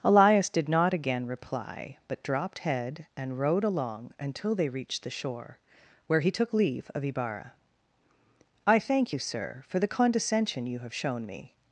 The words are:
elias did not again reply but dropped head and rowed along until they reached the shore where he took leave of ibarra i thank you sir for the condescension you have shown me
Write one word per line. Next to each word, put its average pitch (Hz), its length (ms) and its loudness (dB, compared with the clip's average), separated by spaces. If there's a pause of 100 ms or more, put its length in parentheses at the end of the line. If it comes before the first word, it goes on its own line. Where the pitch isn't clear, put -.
elias 202 460 8
did 156 180 0
not 165 260 4
again 127 340 -2
reply 123 680 -8 (100)
but - 160 -8
dropped 147 360 -4
head 139 460 -4 (120)
and 131 200 -6
rowed 160 260 2
along 127 540 -4
until 143 380 -4
they 160 140 0
reached 127 340 -8
the 127 60 -6
shore 120 480 -8 (500)
where 160 140 2
he 180 100 2
took 226 220 -2
leave 156 400 0
of 139 100 -4
ibarra 120 480 -4 (1120)
i 214 140 6
thank 269 340 0
you 143 60 -2
sir 117 500 -6
for 185 120 0
the 202 80 2
condescension 220 800 2
you 123 140 -4
have 120 140 -10
shown 120 320 -2
me 95 260 -12 (200)